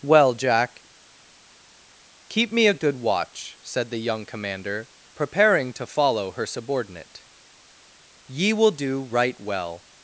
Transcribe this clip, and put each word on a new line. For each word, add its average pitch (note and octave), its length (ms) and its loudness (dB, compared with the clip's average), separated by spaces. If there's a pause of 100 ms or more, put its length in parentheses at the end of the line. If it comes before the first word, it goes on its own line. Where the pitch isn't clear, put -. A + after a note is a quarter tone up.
"Well, C#3+ 320 6
Jack, A#2+ 500 0 (1500)
keep A3+ 240 0
me A3+ 140 4
a G3+ 60 4
good C#3+ 240 0
watch," G2+ 640 -4
said A#2+ 300 -6
the A#2+ 60 -6
young A2 280 -4
commander, G2+ 680 -8 (240)
preparing D#3 580 0
to A#2+ 140 -10
follow A2 460 0
her A#2 120 -6
subordinate. A2+ 800 -8 (1000)
"Ye E3+ 260 0
will G#3+ 180 4
do C3+ 320 -4
right B2 380 -2
well." F2+ 460 -6 (160)